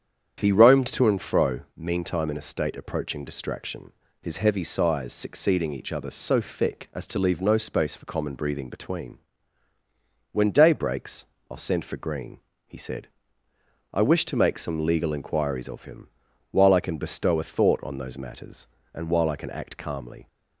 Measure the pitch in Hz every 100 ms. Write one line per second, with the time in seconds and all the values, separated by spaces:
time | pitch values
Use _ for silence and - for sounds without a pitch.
0 | _ _ _ - 101 98 117 135 127 -
1 | 117 98 - 90 71 65 - - 82 87
2 | 87 85 78 73 - - 76 69 - 80
3 | 69 73 69 - - 60 - 55 50 _
4 | _ _ 85 80 107 101 85 - 85 73
5 | 64 - - - - 92 80 69 - 78
6 | 69 - - 127 - - 104 - - -
7 | - - 92 82 98 110 - - 78 -
8 | - 80 73 65 73 69 64 - - 92
9 | 62 53 _ _ _ _ _ _ _ _
10 | _ _ _ 107 104 95 160 139 69 64
11 | - - - _ _ 71 - 87 - 73
12 | 78 73 57 52 _ _ _ - - 62
13 | - _ _ _ _ _ _ _ _ -
14 | 110 165 - 127 90 - - 80 80 85
15 | 78 73 71 78 71 65 64 60 - 57
16 | 52 _ _ _ _ 92 98 92 90 80
17 | 87 - 95 82 80 - 98 78 - 67
18 | 65 64 64 55 50 50 - _ _ -
19 | 82 85 80 73 71 - - - 80 71
20 | 60 55 - _ _ _